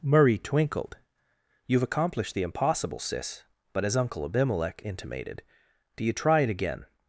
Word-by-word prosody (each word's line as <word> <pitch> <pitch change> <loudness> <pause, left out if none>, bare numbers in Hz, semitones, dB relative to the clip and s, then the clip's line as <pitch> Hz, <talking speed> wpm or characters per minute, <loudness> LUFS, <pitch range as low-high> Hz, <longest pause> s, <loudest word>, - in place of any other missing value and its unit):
Murray 140 -6 +7
twinkled. 145 +7 -1 0.7
"You've 125 0 +3
accomplished 125 - -1
the 95 - -1
impossible, 85 -2 -1
sis. - - -5 0.3
But, 95 - -1
as 105 +4 +1
Uncle 125 - -1
Abimelech 105 - 0
intimated 90 - -8 0.5
do - - -6
you 115 - +2
try 155 +7 +4
it 135 -6 +3
again." 100 - -4
120 Hz, 145 wpm, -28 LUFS, 100-140 Hz, 0.7 s, Murray